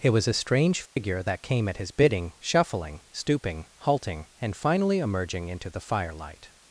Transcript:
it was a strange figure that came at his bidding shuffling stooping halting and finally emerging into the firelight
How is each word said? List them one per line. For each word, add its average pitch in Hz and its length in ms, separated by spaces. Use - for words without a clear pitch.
it 139 80
was 110 180
a 117 60
strange 156 480
figure 101 400
that 92 220
came 120 240
at 92 100
his - 140
bidding 101 480
shuffling 87 600
stooping 87 560
halting 95 480
and 110 160
finally 196 420
emerging 92 500
into 90 220
the 90 100
firelight 80 720